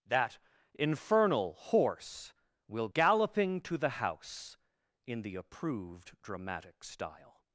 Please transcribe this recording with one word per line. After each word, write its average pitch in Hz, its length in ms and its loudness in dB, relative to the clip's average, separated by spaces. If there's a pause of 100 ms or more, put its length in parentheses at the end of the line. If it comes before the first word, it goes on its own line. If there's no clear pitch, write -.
"That 120 340 0 (340)
infernal 151 800 2
horse - 800 0 (340)
will 110 260 -4
galloping 185 680 2
to 170 160 -4
the 143 120 0
house - 640 -8 (500)
in 117 160 -6
the 101 140 -8
approved 90 840 -8
dramatic 92 640 -10
style. 76 580 -14 (120)